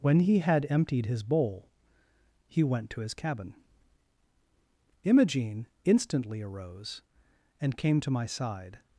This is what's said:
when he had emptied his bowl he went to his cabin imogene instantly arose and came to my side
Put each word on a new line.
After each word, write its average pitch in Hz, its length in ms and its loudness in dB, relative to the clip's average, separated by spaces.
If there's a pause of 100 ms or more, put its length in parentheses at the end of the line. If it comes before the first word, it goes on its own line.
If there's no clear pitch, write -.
when 147 200 4
he 202 180 4
had 156 300 2
emptied 143 380 0
his 113 160 -4
bowl 110 440 0 (800)
he 160 160 0
went 120 280 -2
to 120 100 -8
his 110 120 -8
cabin 101 400 -8 (1500)
imogene 135 640 4 (160)
instantly 127 580 0
arose 98 600 -12 (580)
and 139 160 -2
came 151 240 2
to 143 100 -4
my 120 160 -2
side 95 540 -8 (180)